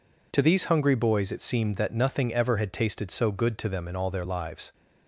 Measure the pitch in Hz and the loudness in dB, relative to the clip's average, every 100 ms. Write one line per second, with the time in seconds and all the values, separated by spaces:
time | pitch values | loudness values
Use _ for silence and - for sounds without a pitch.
0 | _ _ _ - 139 185 - 160 139 127 | _ _ _ 2 4 2 2 2 4 2
1 | 113 107 98 104 - 120 107 101 107 113 | 2 2 0 -2 0 0 0 0 -2 0
2 | 135 - 123 117 120 107 104 - 113 - | 0 0 0 0 0 0 -2 0 -2 -2
3 | 98 - 113 98 117 110 107 92 85 92 | -4 0 0 0 -2 -2 -4 -4 -4 -4
4 | 95 92 90 90 82 80 - _ _ _ | -2 -2 -4 -4 -6 -6 -8 _ _ _